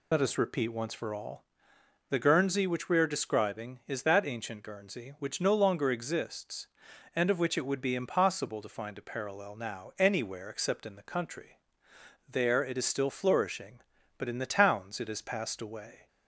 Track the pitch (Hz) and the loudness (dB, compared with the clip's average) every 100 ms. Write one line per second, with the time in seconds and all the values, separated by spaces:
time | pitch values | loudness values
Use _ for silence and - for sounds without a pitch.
0 | _ 156 135 - 117 - 113 113 113 - | _ 2 2 0 -2 0 -2 -2 -6 -6
1 | 110 104 117 139 _ _ _ _ _ _ | -6 -6 -8 -14 _ _ _ _ _ _
2 | _ 135 147 165 190 185 190 170 - 170 | _ 2 6 6 4 0 0 -2 2 4
3 | 160 147 - 131 104 101 120 127 - 131 | 4 0 0 2 2 -2 -10 -12 -6 -2
4 | 160 175 165 120 - 110 107 101 98 123 | 4 4 4 -6 -8 -10 -10 -12 -12 -12
5 | 123 139 139 - 185 214 196 175 139 120 | -14 -6 -6 0 2 4 4 4 0 0
6 | 120 165 110 - - - - _ - - | -2 -2 -2 -10 -12 -14 -14 _ -20 -20
7 | - - 180 180 170 - 135 135 131 127 | -8 0 0 2 2 0 -2 -2 0 -2
8 | 123 - 190 - 117 107 104 - 104 101 | 0 2 2 2 -6 -6 -8 -8 -8 -10
9 | - 117 104 98 101 107 113 95 104 - | -10 -6 -6 -8 -12 -8 -8 -8 -12 2
10 | 190 196 101 92 98 - - 123 110 98 | 4 4 -2 -6 -8 -4 -4 -4 -6 -14
11 | - 175 170 - - _ _ _ _ - | -6 -6 -6 -12 -16 _ _ _ _ -20
12 | - _ _ 131 123 123 131 131 - - | -20 _ _ 0 4 2 2 -2 -2 0
13 | 139 - 190 156 98 - 101 120 _ _ | -2 2 4 4 2 -4 -12 -18 _ _
14 | _ _ 120 120 131 - 202 110 95 - | _ _ -6 -4 -2 4 6 4 -4 -8
15 | 107 107 - 117 110 - 110 110 110 - | -6 -6 -6 -6 -6 -8 -8 -10 -12 -18
16 | _ _ | _ _